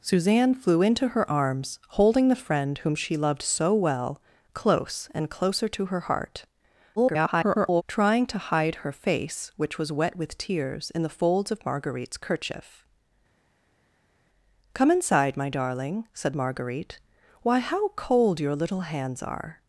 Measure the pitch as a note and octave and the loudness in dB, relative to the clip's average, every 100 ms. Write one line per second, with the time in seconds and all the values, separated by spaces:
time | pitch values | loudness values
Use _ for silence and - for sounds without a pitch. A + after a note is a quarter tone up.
0 | - F#3 E3+ A3+ B3+ B3+ - E3 G3+ A#3 | 2 2 4 4 4 2 2 4 4 2
1 | B3+ A3+ - D3 C3+ C3 C#3 - _ - | 0 0 0 0 0 -2 -8 -12 _ 4
2 | G#3 B3 C4 B3 - D3 C#3 C#3+ D#3+ D3+ | 6 6 4 2 0 -2 0 -2 -2 -2
3 | - D#3 D3+ C#3+ - - E3 G#3+ E3+ B2+ | -2 0 0 -2 -4 0 2 4 2 0
4 | B2+ C#3+ _ _ _ - A3+ E3 - - | -4 -6 _ _ _ 0 4 4 2 -10
5 | - - D#3 - F#3 G3 A3 - F#3+ F#3 | -8 -6 -6 -2 -2 0 -4 -4 -4 -4
6 | - - - - - _ _ _ _ G#3+ | -2 -4 -4 -12 -20 _ _ _ _ 0
7 | B3 D#3 D#3+ E3 G3 G3 G3 F3 - - | 2 2 2 2 2 2 2 2 0 2
8 | G#3 A3+ B3 G3+ - D#3+ D#3+ D#3+ D3 - | 2 2 0 -4 -2 0 0 -2 -8 -4
9 | - D3+ D#3+ - - - D3+ - D3+ D3 | -2 0 -2 -8 -12 -4 -4 -2 -4 -2
10 | E3 F3+ D#3 - - F3+ C3+ C#3+ - E3 | -2 -2 -8 -8 -4 -2 -2 -6 -6 -4
11 | D#3+ - E3+ F#3 G3 G#3 - C#3 C#3+ B2 | -4 0 2 2 0 -4 -4 -4 -4 -6
12 | B2 - - E3+ - - - - _ _ | -8 -12 -6 -4 -4 -10 -12 -20 _ _
13 | _ _ _ _ _ _ _ _ _ _ | _ _ _ _ _ _ _ _ _ _
14 | _ _ _ _ _ _ _ - C#4 F4+ | _ _ _ _ _ _ _ 2 4 4
15 | - D#3 C#3 C#3+ C#3 C3+ B2+ B2+ C#3 G3+ | 4 2 2 0 -4 -2 -4 -4 -6 -6
16 | A3+ - D3 C#3 C3 C3 B2 B2+ - - | -8 -6 -4 -2 -4 -4 -6 -8 -10 -18
17 | _ _ _ _ A#3+ B3+ B3 F4+ G#4 - | _ _ _ _ 0 0 0 -2 -2 -4
18 | - B3 A3+ D#3 C#3+ D3 E3 F#3 E3 D3+ | 0 4 4 2 -2 0 -2 -2 -4 -4
19 | C3 B2+ - - - - | -4 -6 -8 -8 -10 -14